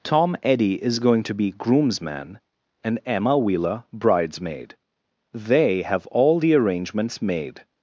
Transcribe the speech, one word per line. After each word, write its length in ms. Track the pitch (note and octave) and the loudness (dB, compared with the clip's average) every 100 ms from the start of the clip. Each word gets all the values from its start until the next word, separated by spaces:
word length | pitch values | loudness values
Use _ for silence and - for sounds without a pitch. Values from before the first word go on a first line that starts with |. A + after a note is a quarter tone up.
Tom 320 | - D#3 F3 F3 | 0 0 2 0
Eddy 400 | B2+ C3 G#2 F#2 | 0 2 2 0
is 160 | A#2+ A2+ | -2 2
going 240 | A#2+ A#2 | 2 2
to 100 | A2 | 0
be 180 | G#2 G2+ | -2 -2
groomsman 880 | - A2+ C3+ C#3+ F#2 D#2+ C#2+ C#2+ G#2 _ _ _ _ | -2 2 2 2 -2 -8 -10 -12 -18 _ _ _ _
and 160 | A2+ A2+ | -4 -4
Emma 320 | - G#2 A2+ C#3+ | -2 -2 2 2
Wheeler 460 | G#2+ F2+ E2+ A2 - | 2 0 0 -4 -10
bridesmaid. 800 | A2 A2 F2+ E2 - F2 C#2+ B1 - _ _ _ _ _ | 0 2 2 0 -6 -10 -10 -14 -20 _ _ _ _ _
They 500 | A#2 G#2+ C3+ C#3 F#2 | -14 0 2 4 0
have 240 | F2 F#2+ - | -2 -4 -2
all 320 | A#2 C#3+ E3 | 2 2 2
the 180 | D#3+ | 2
arrangements 680 | D3+ G#2+ F2+ F2+ G#2+ A2+ - | 2 2 0 -4 -4 -4 -4
made. 420 | G#2 E2+ C#2 - _ _ | -4 -2 -6 -14 _ _